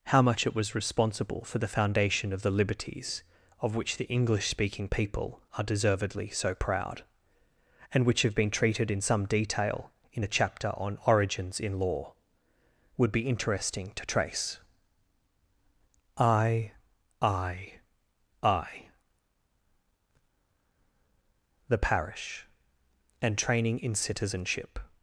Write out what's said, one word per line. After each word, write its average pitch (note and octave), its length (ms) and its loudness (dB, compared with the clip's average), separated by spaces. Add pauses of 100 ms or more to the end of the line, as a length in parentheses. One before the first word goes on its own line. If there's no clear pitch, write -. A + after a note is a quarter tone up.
How C3+ 160 6
much B2 260 4
it - 80 -2
was A2 200 -2
responsible - 680 0
for - 160 -4
the G#2 80 0
foundation G2+ 680 2
of F#2+ 80 -6
the G2+ 100 2
liberties - 720 -2 (360)
of A2 160 -2
which - 220 -2
the B2+ 80 -2
English A#2 420 2
speaking G2+ 420 -2
people - 520 -2 (160)
are A2 60 -2
deservedly G2+ 680 0
so - 260 -2
proud, - 480 -4 (880)
and B2+ 120 4
which A#2+ 180 4
have G#2+ 120 2
been G#2 160 2
treated A2+ 380 2
in G2 120 0
some G#2 240 2
detail G#2+ 680 -2 (200)
in A#2 120 -2
the G2+ 60 0
chapter - 420 0
on G2+ 380 -4
Origins G2+ 540 2
in G2 180 -2
Law, E2+ 360 -2 (840)
would A2+ 160 2
be A#2 160 0
interesting G2+ 680 -2
to - 120 -10
trace. - 520 -2 (1600)
I A2+ 560 4 (480)
I F#2 540 -2 (680)
I. F#2+ 420 0 (2750)
THE A#2 120 2
PARISH, - 680 -2 (760)
AND G#2+ 160 0
TRAINING A#2 440 0
IN A#2 140 -4
CITIZENSHIP. - 840 -4 (240)